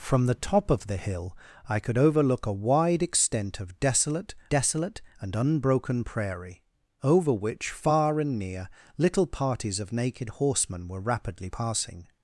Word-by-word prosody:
From 130 -2 +2
the 125 0 +2
top 205 -1 +1
of 100 - +1
the 100 -2 -4
hill 90 0 -7 0.3
I 105 0 0
could 120 +2 -3
overlook 145 -3 +4
a 105 - -2
wide 145 - +2
extent 105 - +2
of 90 -1 -13
desolate 150 - +2
desolate 155 +5 +1 0.2
and 100 -1 -8
unbroken 130 -1 +1
prairie, 90 -5 -7 0.4
over 155 +2 +5
which, 110 0 -3
far 155 0 +2
and 145 -6 -1
near, 95 -1 -8 0.3
little 180 +3 +3
parties 115 - -3
of 105 - -8
naked 125 +1 -3
horsemen 105 -9 0
were 95 +1 -9
rapidly 100 -4 -4
passing. 100 -4 -4
120 Hz, 150 wpm, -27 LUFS, 100-145 Hz, 0.4 s, over